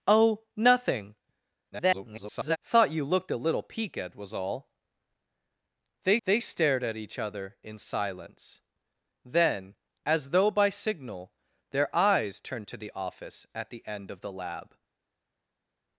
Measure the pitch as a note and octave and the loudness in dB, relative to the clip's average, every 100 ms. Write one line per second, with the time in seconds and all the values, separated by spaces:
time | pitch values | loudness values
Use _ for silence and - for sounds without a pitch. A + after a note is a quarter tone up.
0 | - A3 A3+ G#3+ _ - A#3+ B3 - B2 | 6 6 6 4 _ 2 4 6 2 -2
1 | G2+ G#2+ _ _ _ _ _ G2+ F3 F#3 | -6 -18 _ _ _ _ _ -2 0 0
2 | B2 A2 G#2 - C#3 E3 - A#3 G3+ D#3+ | -4 -10 -8 -6 -4 -4 2 4 4 0
3 | C#3+ F3+ - B2 D3 B2+ - - G#3+ - | 0 0 0 -2 0 -2 -4 -8 -6 -6
4 | F2+ F#2+ G2+ G2+ F#2+ B2 _ _ _ _ | -8 -8 -8 -4 -4 -6 _ _ _ _
5 | _ _ _ _ _ _ _ _ _ _ | _ _ _ _ _ _ _ _ _ _
6 | F#3 A3 - A3 - - D3+ C3 A#2+ A2 | 2 2 4 2 0 2 2 2 0 -4
7 | G#2+ - A2 G2 G2 _ A2 G#2+ - A2+ | -8 -6 -4 -4 -10 _ -14 -8 -4 -2
8 | G2+ F2+ F2 - - - _ _ _ _ | -2 -4 -12 -14 -16 -16 _ _ _ _
9 | _ _ B2 D3+ E3 G#2 F#2+ - _ _ | _ _ -2 2 2 0 -6 -20 _ _
10 | C#3+ D#3+ C3+ E3+ G#3 G3+ G3+ - A3 F3+ | 0 0 2 4 4 4 2 2 -2 -4
11 | B2+ F#2+ F#2 _ _ _ _ C3+ C#3+ E3 | -8 -10 -12 _ _ _ _ -2 0 2
12 | G3+ F3 G#2+ - - B2 G#2 A2+ G2+ G2 | 4 4 0 -6 -8 -8 -8 -10 -10 -6
13 | F#2 - - - - A2+ A2 A#2+ - G#2 | -6 -6 -12 -12 -10 -10 -8 -10 -8 -8
14 | G2 G2 G#2 F#2 F2 E2+ E2 _ _ _ | -8 -10 -8 -6 -8 -8 -12 _ _ _
15 | _ _ _ _ _ _ _ _ _ | _ _ _ _ _ _ _ _ _